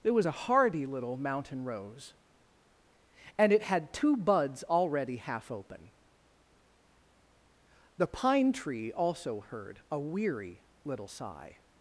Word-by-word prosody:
It 225 - +4
was 220 -6 +4
a 160 - +1
hardy 240 - +3
little 130 -2 -6
mountain 135 -1 -4
rose, 115 +2 -10 1.2
and 210 0 +7
it 215 0 +6
had 180 -6 -1
two 295 -1 +3
buds 170 - +2
already 150 -7 +1
half 115 -1 -7
open. 95 - -13 2.1
The - - +3
pine 265 0 +4
tree 115 - -6
also 170 - -2
heard 105 -1 -13
a 150 -1 -3
weary 150 - -4 0.2
Little - - -8
sigh. - - -13
145 Hz, 120 wpm, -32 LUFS, 125-205 Hz, 2.1 s, and